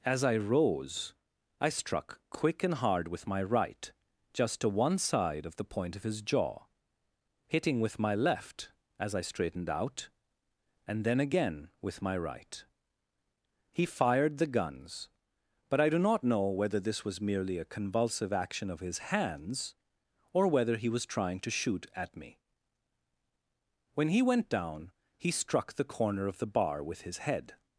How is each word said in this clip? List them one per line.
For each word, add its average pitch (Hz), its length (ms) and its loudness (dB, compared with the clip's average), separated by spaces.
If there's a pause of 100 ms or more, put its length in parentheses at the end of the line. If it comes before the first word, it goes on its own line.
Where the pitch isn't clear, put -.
As 127 200 2
I 123 120 4
rose, 104 760 2 (460)
I 156 100 2
struck - 520 -4 (100)
quick - 320 0
and 180 100 2
hard 98 340 2
with 85 200 -6
my 98 160 0
right 101 480 0 (420)
just - 280 0
to 117 80 4
one 123 280 2
side 80 480 0
of 82 120 -10
the 104 80 -6
point 90 300 -6
of 101 80 -10
his 107 200 -4
jaw, 92 420 0 (800)
hitting 156 340 0
with 110 180 0
my 104 160 2
left - 560 -2 (260)
as 101 160 -4
I 95 80 0
straightened 87 480 -4
out, 85 400 -4 (760)
and 107 180 -4
then 120 140 4
again 139 500 0 (120)
with - 200 -6
my 95 160 0
right. 76 480 -8 (1040)
He 175 160 0
fired 139 540 2
the 160 80 2
guns, 80 600 -4 (600)
but 139 100 4
I 151 100 6
do 160 100 4
not 208 240 2
know 107 260 4
whether 101 300 0
this 104 260 -4
was 95 160 -4
merely 95 380 0
a - 160 -10
convulsive 107 580 0
action 95 380 -4
of 85 80 -6
his 90 340 -6
hands 101 640 -4 (560)
or 190 160 4
whether 120 300 4
he 117 100 -2
was 117 180 0
trying 95 340 -2
to - 100 -6
shoot - 440 -2
at 90 220 -8
me. 71 220 -16 (1600)
When 151 120 2
he 208 140 4
went 247 260 4
down 85 440 -4 (260)
he 175 140 0
struck - 420 0
the 139 100 -2
corner 101 420 0
of 98 120 -4
the 113 100 -4
bar 80 340 0
with 80 200 -8
his 90 160 -10
head. - 380 -4 (240)